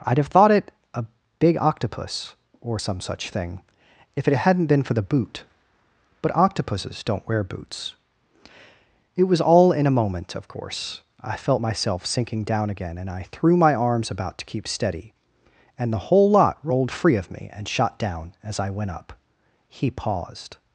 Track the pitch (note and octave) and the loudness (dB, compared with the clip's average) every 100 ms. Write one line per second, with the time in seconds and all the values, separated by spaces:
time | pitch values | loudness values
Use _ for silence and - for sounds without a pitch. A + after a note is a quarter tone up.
0 | - B2 C#3 F3+ G#3+ G#3 - _ _ - | 0 0 4 6 6 4 0 _ _ -10
1 | A#2+ _ _ _ D#3+ D#3+ D3+ - A2 - | -10 _ _ _ 2 4 0 0 -6 -6
2 | F#2 - - _ _ _ A#2 A2 - F#2 | -10 -12 -14 _ _ _ -6 -6 -4 -6
3 | - F#2 - G#2 F2 F2+ _ _ _ _ | -6 -8 -6 -6 -6 -10 _ _ _ _
4 | _ - C#3+ C3+ F#3 F3+ D#3 C#3+ C3 A2+ | _ -4 0 2 2 2 4 2 2 -2
5 | G2 D3 G#2+ - - _ _ _ _ _ | 0 0 0 -8 -20 _ _ _ _ _
6 | _ _ D#3+ - F#3 - - G2+ - - | _ _ -2 2 2 2 -4 -6 -6 -8
7 | - G2+ - A2 F#2+ - - - - _ | -4 -4 -2 -2 -2 -8 -12 -14 -14 _
8 | _ _ _ _ - - - _ _ _ | _ _ _ _ -20 -20 -20 _ _ _
9 | _ - F#3 E3+ D#3+ E3+ F3+ D3+ C#3+ C3 | _ 0 2 4 6 8 8 4 2 2
10 | G#2 F2+ E2 - - - - - - - | 0 -4 -8 -12 -10 -14 -10 -10 -12 -14
11 | _ _ A2 G#2+ - B2 A2+ G#2 A#2 G#2+ | _ _ -10 -4 0 0 0 -2 -2 -4
12 | - - A#2 A2 G#2 A2 G#2 G2 F2+ E2+ | -4 -4 -4 -4 -2 -2 -2 -4 -8 -8
13 | F#2+ F#2 F2 - E3 F3+ D#3+ A#2+ A#2+ A#2+ | -8 -10 -12 0 2 4 4 4 0 0
14 | A2+ F#2+ F#2+ - - A2 - - G#2+ E2 | -2 -6 -8 -8 -10 -10 -8 -4 -4 -4
15 | G#2+ _ _ _ _ _ _ - A#2+ G#2+ | -14 _ _ _ _ _ _ -8 -4 -4
16 | - G3 G3+ G#3 C3+ - D3 B2+ B2+ - | 2 4 6 6 4 2 -4 -2 -2 0
17 | F3 G#2+ F2+ - - G2+ G2+ - A#2+ _ | 2 2 -4 -14 -14 -12 -8 -2 -2 _
18 | G#2+ E2 E2+ _ G#2 G#2+ G2 G2 G2+ D#2 | -6 -6 -12 _ -10 -6 -6 -4 -6 -8
19 | - - _ _ _ _ _ - C3+ - | -14 -20 _ _ _ _ _ -6 -6 -4
20 | A2+ F#2 E2+ - - - _ | -6 -6 -8 -16 -20 -20 _